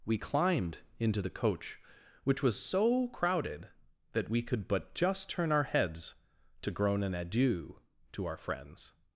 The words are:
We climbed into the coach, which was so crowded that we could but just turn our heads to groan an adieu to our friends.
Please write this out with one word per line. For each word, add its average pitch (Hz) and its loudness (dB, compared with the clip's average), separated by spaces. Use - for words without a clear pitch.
We 113 2
climbed 143 0
into 107 2
the 92 -2
coach, - -2
which 135 2
was 123 4
so 240 4
crowded 113 -2
that 104 0
we 117 2
could 113 -2
but - -2
just 190 0
turn 165 -2
our 147 4
heads 90 -2
to 104 -2
groan 101 2
an 95 -2
adieu 90 0
to 95 -4
our 80 -4
friends. 73 -10